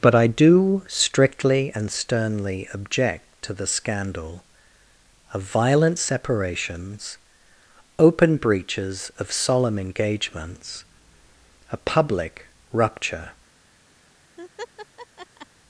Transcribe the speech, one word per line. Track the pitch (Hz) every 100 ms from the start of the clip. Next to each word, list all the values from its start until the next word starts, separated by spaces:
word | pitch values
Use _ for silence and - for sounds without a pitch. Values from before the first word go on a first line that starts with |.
But | 123
I | 117
do | 117 113 156 180 190 196 -
strictly | - - - 135 - 135 135 135
and | 107 104
sternly | - - 120 110 107 98 95 -
object | 101 101 - 123 85 _ _
to | -
the | 98 98
scandal | - - 101 98 87 80 87 _ _ _ _ _ _ _ _ _
of | 101
violent | 95 113 120 147 160 170
separations, | - 131 - 113 92 87 - 87 92 104 - - _ _ _ _ _ - _ -
open | 165 165 170 151
breaches | 120 98 - - 95 95 - -
of | 101
solemn | - - 127 123 104
engagements, | 92 92 107 107 - 85 80 87 - - - _ _ _ - _ _ _ -
a | -
public | - 160 147 95 82 - - _ _
rupture. | 113 110 - - 82 80 - _ _ _ _ _ _ _ _ _ - 359 - 466 - 427 - 480 - 381 _ 311 _